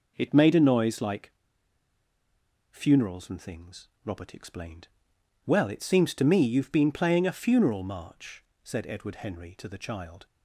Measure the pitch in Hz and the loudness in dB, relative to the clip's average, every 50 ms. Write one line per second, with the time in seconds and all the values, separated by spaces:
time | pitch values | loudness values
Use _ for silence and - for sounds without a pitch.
0 | _ _ _ - 135 - - 143 151 160 151 170 151 135 127 117 113 113 110 - | _ _ _ -6 -4 4 6 6 6 8 6 6 4 6 4 4 2 0 -2 -4
1 | 107 104 101 107 - _ _ _ _ _ _ _ _ _ _ _ _ _ _ _ | -6 -6 -6 -8 -10 _ _ _ _ _ _ _ _ _ _ _ _ _ _ _
2 | _ _ _ _ _ _ _ _ _ _ _ _ _ _ _ - - 147 143 139 | _ _ _ _ _ _ _ _ _ _ _ _ _ _ _ -4 2 4 4 4
3 | 117 95 90 90 - - 95 87 - 98 87 82 85 90 87 - - _ _ _ | 4 0 -4 -10 -12 -12 -12 -12 -10 -14 -14 -14 -16 -20 -20 -20 -20 _ _ _
4 | _ 110 98 - 90 - - - - - - 90 85 82 80 82 - _ _ _ | _ -8 -8 -8 -10 -16 -16 -20 -20 -16 -14 -14 -14 -14 -16 -20 -20 _ _ _
5 | _ _ _ _ _ _ _ _ _ - 151 208 151 98 101 - - - 190 190 | _ _ _ _ _ _ _ _ _ 0 0 0 0 -2 -6 -10 -4 2 2 4
6 | 170 - - - 135 143 185 202 143 117 113 135 135 - - 160 147 151 147 - | 4 2 2 0 2 4 4 4 2 2 0 -2 -2 0 0 2 2 2 0 -2
7 | 180 170 170 175 180 185 180 - - 233 247 254 208 135 107 95 92 95 98 90 | 0 0 2 2 0 -2 -4 -4 -2 2 2 4 4 2 0 -4 -6 -8 -10 -10
8 | 82 - - _ - - - - _ _ _ _ _ - - 117 - 76 110 104 | -12 -16 -20 _ -20 -20 -20 -20 _ _ _ _ _ -8 -8 -8 -6 -8 -12 -10
9 | - 107 - - - 107 90 85 87 85 92 - - 104 95 95 - - 113 98 | -10 -12 -12 -10 -10 -10 -10 -12 -14 -18 -18 -16 -16 -14 -14 -12 -12 -10 -10 -10
10 | 87 82 85 90 - _ _ _ | -12 -14 -16 -20 -20 _ _ _